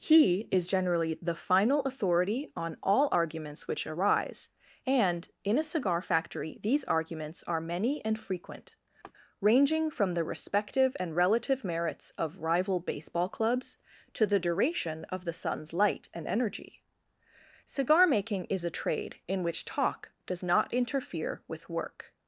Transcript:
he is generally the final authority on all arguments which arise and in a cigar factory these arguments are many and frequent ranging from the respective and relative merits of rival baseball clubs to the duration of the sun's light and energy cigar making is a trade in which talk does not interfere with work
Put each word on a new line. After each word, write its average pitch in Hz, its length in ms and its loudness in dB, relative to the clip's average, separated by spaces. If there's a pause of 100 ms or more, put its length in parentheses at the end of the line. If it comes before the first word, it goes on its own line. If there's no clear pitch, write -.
he 220 460 6
is 180 160 2
generally 175 560 0
the 165 140 -2
final 220 480 2
authority 202 720 0
on 165 260 -4
all 240 300 2
arguments 156 560 -2
which - 180 -4
arise 160 640 0 (360)
and 190 420 2 (160)
in 208 140 2
a 311 60 2
cigar 214 380 -2
factory 160 640 -2
these 254 220 0
arguments 160 580 -2
are 170 160 -4
many 180 460 -2
and 220 120 0
frequent - 600 -8 (640)
ranging 285 500 4
from 185 240 0
the 165 120 0
respective 254 720 0
and 165 160 -2
relative 220 480 2
merits 165 540 -4
of 160 220 -4
rival 180 380 2
baseball 175 520 -2
clubs 240 480 -2 (340)
to - 140 2
the 196 120 2
duration 175 680 -2
of 180 180 -6
the 170 80 -2
sun's 156 400 -4
light 175 400 0
and - 140 -8
energy - 560 -4 (840)
cigar 311 420 4
making 247 380 0
is 175 200 -2
a 165 120 -2
trade 151 400 -4 (100)
in 190 160 -2
which 170 240 -2
talk - 440 -2 (140)
does 185 180 -4
not 180 300 2
interfere 247 720 -2
with - 220 -8
work - 460 -8 (120)